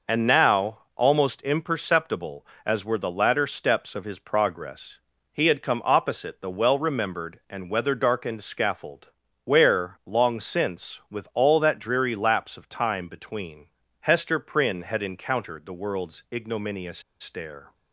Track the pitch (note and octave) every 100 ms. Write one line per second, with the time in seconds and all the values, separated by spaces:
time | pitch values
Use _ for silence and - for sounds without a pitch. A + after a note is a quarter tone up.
0 | - A2+ A#2 D3 C#3+ G2+ G2+ A2 _ -
1 | C3 D3+ C#3 - C3+ D#3 D#3+ D#3+ - E3
2 | - F#2+ E2 C#2+ _ - - G#2+ G#2 A2
3 | F#2 F2+ A2 B2+ C#3 - C3+ A2 - G#2
4 | G2 F#2+ - G#2+ G#2 E2 D2 C#2+ - -
5 | _ _ _ - D#3+ D3+ - A#2 - D3+
6 | - A#2+ E2+ - F#2+ F#2 A#2 C#3 D#3 C3
7 | G2 F2 E2+ - _ G2 F2+ G#2+ B2+ B2+
8 | B2+ B2 B2 A2 - - G#2+ F#2 D#2 C#2+
9 | _ _ _ _ - D3 C#3+ F#2+ F2 -
10 | - A2 B2 A2+ - E3+ C3 F2 - -
11 | _ G#2 - A#2 C3+ D#3 D3+ A2 G#2+ B2+
12 | B2+ G#2+ A2 A2 - - _ - A#2 G2
13 | E2+ E2+ - G#2+ F2 D2+ D2 _ _ _
14 | - D#3+ - D#3+ - D3+ C3 F2+ E2+ A2
15 | G2 F#2 - B2+ G2 D#2+ D#2+ F2+ G#2 G2
16 | F2 - _ A#2+ A2 A2+ G#2 G2 F2 E2+
17 | - _ - F2+ D#2+ C#2+ D2 _ _